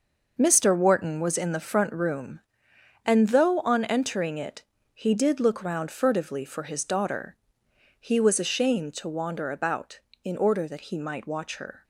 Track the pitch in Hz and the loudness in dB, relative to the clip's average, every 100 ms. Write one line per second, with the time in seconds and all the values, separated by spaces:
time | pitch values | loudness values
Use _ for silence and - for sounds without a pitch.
0 | _ _ _ - 302 - 208 175 185 180 | _ _ _ 0 4 6 4 4 4 4
1 | 165 156 170 165 175 160 - 214 202 165 | 0 -2 -2 -2 -2 -4 -2 0 0 -2
2 | 170 139 127 160 _ _ _ _ _ _ | -4 -4 -10 -16 _ _ _ _ _ _
3 | - 226 214 254 339 359 - 240 226 247 | 2 4 6 6 4 2 0 0 0 -2
4 | 262 202 165 151 143 - _ _ _ _ | -2 -2 -4 -4 -8 -12 _ _ _ _
5 | 220 214 285 294 240 220 190 170 160 - | 0 2 2 2 0 0 -6 -6 -6 0
6 | 262 208 160 139 135 - 151 147 - 185 | 0 0 -2 -8 -8 -10 -8 -8 -4 -2
7 | 190 131 - _ _ _ _ _ _ _ | -2 -6 -10 _ _ _ _ _ _ _
8 | - 233 220 202 175 - 254 233 151 - | -2 4 4 2 -2 0 0 0 -4 -8
9 | 165 160 165 165 147 143 165 151 - - | -8 -6 -6 -4 -6 -4 -4 -4 -8 -20
10 | _ _ 185 175 202 202 160 147 - 170 | _ _ -8 0 0 0 -4 -10 -8 -6
11 | 151 147 - 156 156 - - - | -6 -8 -8 -8 -8 -12 -12 -14